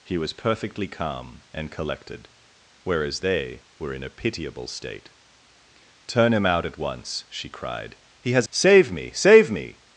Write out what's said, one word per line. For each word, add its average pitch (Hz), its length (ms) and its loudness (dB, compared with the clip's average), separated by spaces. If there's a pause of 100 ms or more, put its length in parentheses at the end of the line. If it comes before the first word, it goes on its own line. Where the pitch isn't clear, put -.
He 92 140 -4
was 80 160 -4
perfectly 110 540 -4
calm 64 540 -8 (120)
and 78 180 -8
collected, 69 560 -10 (560)
whereas 76 380 -4
they 71 440 -4 (160)
were 71 140 -8
in 65 100 -10
a 67 60 -10
pitiable 69 580 -8
state. - 440 -14 (960)
"Turn 117 260 2
him 101 120 2
out 85 200 2
at 80 120 -8
once!" 67 520 -8
she - 200 -12
cried. 57 480 -12 (240)
"He 123 100 -4
has. 123 180 2
Save 180 440 6
me, 65 180 -8
save 202 400 8
me!" 67 280 -6 (180)